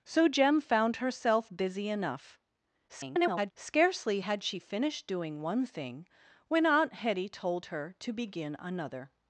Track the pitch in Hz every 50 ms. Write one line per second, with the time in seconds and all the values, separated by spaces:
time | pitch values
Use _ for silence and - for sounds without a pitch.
0 | _ - - 320 330 330 269 277 269 277 294 311 - - 240 214 220 226 226 -
1 | 254 262 240 - - 240 220 226 220 - 180 175 190 190 185 196 202 214 214 208
2 | 190 151 127 135 - - - _ _ _ _ _ _ _ _ _ _ _ - -
3 | 277 - 269 349 339 339 349 - 208 196 _ - - - - 302 339 370 370 -
4 | - 226 202 202 185 214 208 202 - - - 180 - _ 202 208 262 302 - -
5 | - - 190 180 170 156 151 147 151 160 196 254 262 233 - 170 139 123 120 143
6 | 175 _ _ _ _ - - _ _ _ 311 330 320 330 294 302 320 - - -
7 | 220 233 202 185 185 202 - - - 180 175 175 - - 175 151 143 170 185 _
8 | - 240 220 220 240 202 190 175 156 147 151 - - 180 180 180 156 127 131 131
9 | 127 139 _ _ _